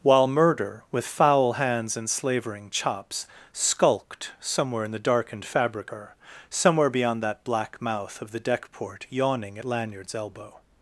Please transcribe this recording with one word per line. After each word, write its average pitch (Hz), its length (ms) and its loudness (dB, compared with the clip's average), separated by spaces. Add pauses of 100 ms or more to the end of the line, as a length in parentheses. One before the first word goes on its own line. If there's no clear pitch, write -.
while 131 220 8
Murder 131 640 2
with 127 140 -2
foul 139 480 4
hands 117 420 -2
and 113 140 -6
slavering 113 640 -4
chops - 560 -6 (260)
skulked - 840 0
somewhere 123 440 -2
in 107 80 -4
the 110 80 -6
darkened 113 460 0
fabric 113 460 -2
her, 104 280 -14 (340)
somewhere 160 400 4
beyond 120 320 0
that 107 220 -4
black 110 360 -4
mouth 107 400 -6
of 110 120 -10
the 113 80 -6
deck - 320 -2
port 101 380 -12
yawning 127 500 -2
at 113 80 -12
Lanyard's 110 500 -6
elbow. 107 460 -12 (200)